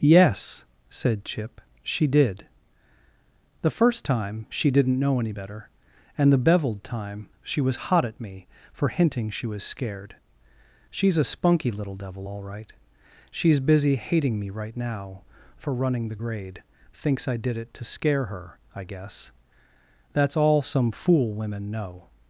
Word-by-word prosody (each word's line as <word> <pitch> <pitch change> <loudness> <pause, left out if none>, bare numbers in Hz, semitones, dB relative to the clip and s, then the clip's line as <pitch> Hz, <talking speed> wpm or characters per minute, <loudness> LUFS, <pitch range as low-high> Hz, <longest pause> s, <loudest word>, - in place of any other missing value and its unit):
"Yes," 160 - +6 0.2
said 110 -5 -1
Chip, 110 +1 -7 0.2
"she 155 - +1
did. 130 -9 +3 1.1
The 160 - +3
first 235 +5 +3
time 110 -4 -2
she 145 - +2
didn't 130 -1 +4
know 135 -1 +2
any 115 -2 -2
better 105 +1 -10 0.5
and 140 -1 +6
the 140 - +7
beveled 130 - +3
time 105 -3 -7 0.2
she - - -3
was 130 -2 -1
hot 175 -3 +5
at 115 +1 -8
me 95 -4 -11 0.2
for - - -1
hinting 135 -10 +1
she 105 - -5
was 105 -3 -5
scared. 100 -5 -5 0.7
She's 195 -3 +2
a 150 - +4
spunky 175 -2 +2
little 100 -3 -6
devil, 95 0 -10
all 100 0 -9
right. 105 +2 -11 0.6
She's 155 -4 +4
busy 145 0 +4
hating 135 -2 0
me 100 -1 -6
right 110 +3 -8
now 100 -5 -6 0.3
for 140 - -5
running 125 -3 -1
the 110 -1 -9
grade 100 -6 -7 0.3
thinks 140 -4 -1
I 125 -3 -1
did 120 +1 -3
it 115 +1 -9
to 120 - -7
scare 140 0 +1
her, 90 -4 -12 0.2
I 100 - -8
guess. 95 -7 -9 0.8
That's 145 0 +2
all 150 -1 +5
some 130 -4 +1
fool 135 -8 +2
women 105 -1 -6
know." 95 -6 -8
115 Hz, 160 wpm, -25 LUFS, 100-140 Hz, 1.1 s, the